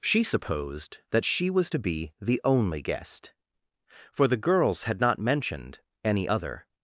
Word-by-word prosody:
She 225 Hz, +2 st, +4 dB
supposed 75 Hz, -, -2 dB
that 115 Hz, -, +3 dB
she 180 Hz, +1 st, +3 dB
was 185 Hz, -2 st, +2 dB
to -, -, -2 dB
be 80 Hz, -7 st, -4 dB
the 120 Hz, +1 st, 0 dB
only 105 Hz, -, +2 dB
guest, 70 Hz, -, -4 dB, 0.8 s
for 140 Hz, -, +4 dB
the 125 Hz, -1 st, +1 dB
girls 175 Hz, +9 st, +2 dB
had 115 Hz, +1 st, -3 dB
not 120 Hz, -1 st, +3 dB
mentioned 110 Hz, -, -2 dB, 0.3 s
any 100 Hz, -4 st, 0 dB
other. -, -, -3 dB
115 Hz, 160 wpm, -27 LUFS, -, 0.8 s, She